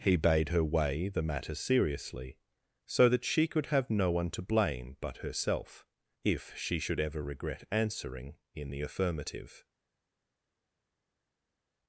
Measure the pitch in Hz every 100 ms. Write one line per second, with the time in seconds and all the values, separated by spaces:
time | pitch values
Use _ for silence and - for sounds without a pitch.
0 | 101 87 82 80 78 87 80 80 76 71
1 | 95 90 80 73 - 76 - 131 85 71
2 | - 64 65 - _ _ _ _ - -
3 | 123 123 - - 160 156 139 143 123 107
4 | 92 85 87 - 90 110 92 64 64 69
5 | 73 - 73 69 - 80 52 - _ _
6 | _ _ 107 76 - - - 85 - 78
7 | 78 76 71 71 78 67 - 110 110 -
8 | 69 64 67 - _ 78 69 69 71 -
9 | 92 80 - 57 53 - _ _ _ _
10 | _ _ _ _ _ _ _ _ _ _
11 | _ _ _ _ _ _ _ _